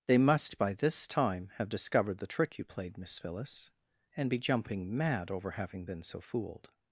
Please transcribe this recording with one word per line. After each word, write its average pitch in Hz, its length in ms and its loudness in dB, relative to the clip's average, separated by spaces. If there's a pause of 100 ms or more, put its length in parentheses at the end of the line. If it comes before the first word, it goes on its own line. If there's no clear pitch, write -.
They 127 100 8
must 139 400 6
by 98 160 0
this - 320 4
time 95 500 0
have 104 140 -4
discovered 104 480 2
the 98 100 -8
trick - 300 -2
you - 80 -6
played, - 320 -10
Miss - 220 -4
Phyllis, - 540 -4 (440)
and 139 140 0
be 123 100 0
jumping 110 580 -2
mad 139 320 -2
over 95 220 -6
having 92 340 -6
been 87 200 -8
so - 160 -4
fooled. 85 500 -8 (220)